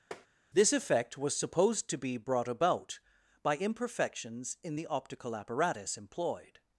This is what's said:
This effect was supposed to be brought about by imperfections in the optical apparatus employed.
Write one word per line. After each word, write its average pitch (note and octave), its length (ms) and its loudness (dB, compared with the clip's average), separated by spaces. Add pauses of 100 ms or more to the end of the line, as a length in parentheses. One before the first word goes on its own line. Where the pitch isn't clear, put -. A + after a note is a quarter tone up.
(540)
This G#3 160 8
effect D3 460 2
was C#3 180 -2
supposed G3 540 2
to D#3+ 80 -2
be B2+ 200 -4
brought A#2+ 300 0
about B2 520 0 (420)
by D3 140 2
imperfections D#3 1040 -4
in D#3+ 140 -6
the D#3 140 -6
optical B2+ 480 -4
apparatus A#2 600 -2
employed. G#2+ 640 -6 (200)